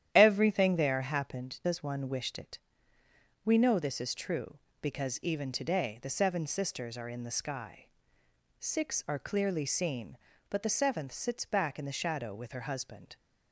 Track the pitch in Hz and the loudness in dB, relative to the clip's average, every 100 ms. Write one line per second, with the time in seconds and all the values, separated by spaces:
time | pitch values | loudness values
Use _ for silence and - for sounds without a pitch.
0 | _ 190 214 202 214 - 190 170 143 131 | _ 10 10 8 2 6 4 4 2 2
1 | 131 147 143 127 127 - 175 170 143 139 | 0 -2 -2 -6 -8 -2 -2 -2 -4 -4
2 | 131 131 - - 147 - _ _ _ _ | -2 -4 -4 -10 -14 -18 _ _ _ _
3 | _ _ _ _ 220 226 247 202 147 - | _ _ _ _ 2 4 6 4 0 -4
4 | 127 - - 160 - - _ _ 147 - | -6 -6 -4 -4 -4 -14 _ _ -6 -2
5 | 135 - 180 156 135 127 127 185 127 107 | -4 -2 -4 -2 -4 -4 0 0 0 -6
6 | 139 - 196 175 147 - 196 - 120 117 | -8 0 0 2 -2 -2 -2 -2 -6 -6
7 | 120 123 120 - - 135 107 - - _ | -6 -6 -4 -4 -4 -8 -8 -14 -20 _
8 | _ _ _ _ _ _ - - - - | _ _ _ _ _ _ -4 -2 -2 -4
9 | - 147 - 202 196 170 139 - 175 127 | -2 -6 0 0 2 0 0 0 0 -2
10 | 92 135 _ _ _ 202 214 - 277 175 | -8 -14 _ _ _ -2 0 2 2 0
11 | 135 - - 240 - 202 156 - 139 - | -6 -4 -4 -4 -2 0 0 -2 -6 -4
12 | 175 156 120 101 120 127 131 135 - 123 | -2 -2 -4 -8 -8 -8 -6 -6 -6 -12
13 | 143 - _ _ _ | -18 -20 _ _ _